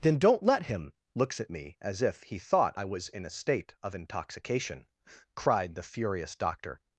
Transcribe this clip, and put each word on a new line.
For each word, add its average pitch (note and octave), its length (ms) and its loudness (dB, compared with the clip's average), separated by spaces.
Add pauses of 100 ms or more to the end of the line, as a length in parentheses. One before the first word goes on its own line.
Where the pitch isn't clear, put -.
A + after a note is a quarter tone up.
"Then D#3 160 6
don't E3 240 6
let G#3 240 4
him E2 280 -6 (200)
looks C3 280 0
at - 80 -8
me D2+ 320 -10
as G2 200 -4
if G#2+ 220 0
he G2 140 -10
thought C#3 400 2
I G2+ 80 -6
was F#2+ 260 -6
in F#2 160 -10
a D#2 60 -10
state - 500 -2
of F#2+ 140 -6
intoxication!" F2 920 -6 (500)
cried F#2 400 0
the F2+ 60 -10
furious G2 520 -4
doctor. E2 460 -4 (180)